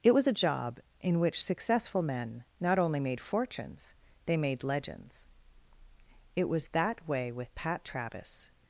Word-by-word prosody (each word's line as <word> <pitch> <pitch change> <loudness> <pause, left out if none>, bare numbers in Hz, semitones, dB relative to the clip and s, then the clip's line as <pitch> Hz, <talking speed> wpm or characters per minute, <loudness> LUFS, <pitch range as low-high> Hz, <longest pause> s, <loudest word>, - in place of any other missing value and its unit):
It 240 +1 +9
was 275 +1 +5
a - - +5
job 145 - +1 0.2
in 175 -2 +2
which 170 -1 +6
successful 200 -1 +3
men 120 -4 -5 0.2
not 180 +2 +3
only 160 -5 +2
made 130 -3 -2
fortunes, 235 +5 -5 0.3
they 165 - +2
made 135 -5 -1
legends. 135 - -4 1.1
It 180 0 0
was 160 -2 +1
that 185 +7 -1
way 125 -4 -2
with 125 0 -9
Pat - - -4
Travis. - - -3
165 Hz, 150 wpm, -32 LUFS, 130-185 Hz, 1.1 s, It